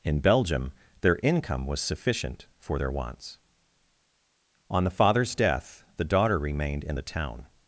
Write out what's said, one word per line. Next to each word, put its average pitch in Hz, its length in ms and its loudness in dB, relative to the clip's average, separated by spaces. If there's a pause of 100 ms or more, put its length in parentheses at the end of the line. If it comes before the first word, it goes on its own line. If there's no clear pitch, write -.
In 76 160 0
Belgium 87 520 2 (300)
their 87 220 4
income 120 420 0
was 71 160 -4
sufficient - 640 -6 (100)
for - 220 -4
their 67 140 -2
wants. 64 480 -8 (1300)
On 92 160 2
the 87 60 2
father's 113 440 2
death, 82 500 -2 (120)
the 87 80 -4
daughter 98 340 2
remained 73 440 -2
in 73 140 -6
the 67 80 -4
town. 67 440 -8 (220)